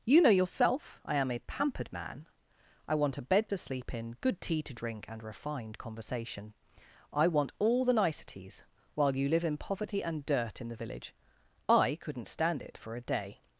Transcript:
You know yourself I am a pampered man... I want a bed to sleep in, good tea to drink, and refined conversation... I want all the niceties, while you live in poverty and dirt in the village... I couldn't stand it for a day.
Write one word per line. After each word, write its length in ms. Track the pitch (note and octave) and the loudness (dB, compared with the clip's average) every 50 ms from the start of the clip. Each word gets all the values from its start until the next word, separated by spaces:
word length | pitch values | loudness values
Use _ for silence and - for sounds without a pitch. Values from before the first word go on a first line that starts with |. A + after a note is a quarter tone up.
| _ | _
You 160 | A3 C4+ E4 | 6 6 8
know 120 | F4 A#3+ | 8 8
yourself 680 | G3+ F3+ F#3 F3+ - - B3+ - B3 D4+ - - - - _ | 6 6 4 2 2 2 2 2 2 -2 -6 -14 -20 -16 _
I 120 | - D3 | -2 0
am 140 | C#3+ C3+ C3 | 0 0 0
a 100 | B2 A#2+ | -2 -4
pampered 500 | _ - - - D4 D4 - - - - | _ -8 -4 0 0 0 0 -2 -6 -4
man... 360 | - F2 E2+ - - D3 D#3+ _ _ _ _ _ _ _ _ _ _ _ _ - | -6 -8 -8 -8 -10 -12 -14 _ _ _ _ _ _ _ _ _ _ _ _ -2
I 40 | D#3 | 2
want 240 | D3+ D3 C#3+ C3+ C#3+ | 2 2 2 0 -4
a 40 | |
bed 280 | B2+ _ F#3 G#3 A3 - | 0 _ 2 2 4 2
to 100 | G3+ - | -2 -2
sleep 340 | - - C3+ C3 - - | -2 -2 -4 -6 -4 -4
in, 240 | - A#2 A2+ A#2 A#2 _ | -6 -4 -6 -8 -10 _
good 200 | - C4 G3 _ | 0 0 0 _
tea 220 | - - E3 D#3 | -2 0 0 -2
to 120 | D3 - B2+ | -2 -4 -8
drink, 320 | - A#2+ A#2 A2 G#2+ - - | -6 -6 -6 -6 -6 -10 -10
and 160 | A2+ A2 G#2+ | -10 -8 -8
refined 540 | A2 G#2 - - D3+ D3+ C3 A2+ A2 A2 - | -10 -10 -8 -6 -6 -6 -4 -6 -8 -10 -8
conversation... 760 | - A#2 A2 A2+ A2 - C3 A#2+ A#2 - - - G#2 G#2+ - _ _ _ _ - - - - - - _ - | -8 -8 -8 -8 -6 -4 -4 -4 -4 -6 -8 -10 -10 -12 -16 _ _ _ _ -20 -20 -20 -20 -20 -20 _ 2
I 140 | D3 D#3 F3+ | 2 4 4
want 260 | E3 D3 C#3+ C3+ - _ | 4 2 2 0 0 _
all 280 | G3+ A3+ A#3+ B3+ B3+ | 2 4 4 4 4
the 80 | A#3+ B3 | 4 4
niceties, 680 | A3+ G3+ E3 - - - - - G#2+ F#2 G2 - - - _ _ _ _ _ _ | 4 4 2 0 -2 -6 -8 -12 -12 -6 -6 -6 -6 -6 _ _ _ _ _ _
while 220 | - D3 C#3 C3+ | 2 2 2 2
you 140 | C3 C#3 C#3+ | 2 2 2
live 160 | D#3+ E3 E3 | 2 2 2
in 100 | D#3+ D3+ | 0 -2
poverty 480 | D3 - - G3 - G#3 - G#3 G3 - | -4 -4 -4 -4 -4 -2 -4 -2 -4 -2
and 220 | E3 D#3+ D3+ C#3+ | -2 -4 -4 -2
dirt 340 | - D3 B2+ A#2 A2 - - | 0 0 0 0 -2 -6 -8
in 80 | A#2 A#2 | -8 -8
the 80 | A#2 | -6
village... 380 | G#2+ A2+ A2 A2+ A#2+ - - _ _ _ _ _ _ _ _ _ _ _ - | -6 -6 -6 -6 -8 -10 -14 _ _ _ _ _ _ _ _ _ _ _ 4
I 260 | A#3 G3+ A#2+ A#2 D#3 | 4 6 6 4 0
couldn't 320 | - - D#3 D3 C3 A2 - | -4 -6 -8 -6 -4 -4 -4
stand 340 | - - D#3+ E3+ E3+ B2+ | -2 0 0 0 0 -2
it 140 | - - - | -6 -10 -14
for 180 | - - A2 A2+ | -12 -10 -8 -8
a 80 | B2 | -8
day. 380 | A#2+ - C#3 A2 G2 G2+ - _ _ _ _ | -2 -2 -2 -2 -2 -6 -12 _ _ _ _